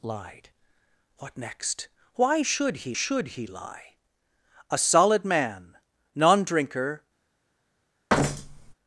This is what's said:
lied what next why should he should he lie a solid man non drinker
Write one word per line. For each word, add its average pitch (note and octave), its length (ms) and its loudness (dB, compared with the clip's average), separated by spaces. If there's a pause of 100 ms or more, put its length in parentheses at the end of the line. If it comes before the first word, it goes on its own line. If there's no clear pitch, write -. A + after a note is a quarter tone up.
lied G#2 460 -12 (680)
what - 200 -16
next - 500 -10 (280)
why C#4+ 260 2
should C4 360 -2
he A#2+ 180 -10
should G#3+ 380 -4
he A2+ 180 -10
lie - 500 -16 (720)
a D3 60 0
solid F#3+ 480 6
man A2 540 -2 (360)
non F3+ 300 6
drinker D3 600 -4 (1800)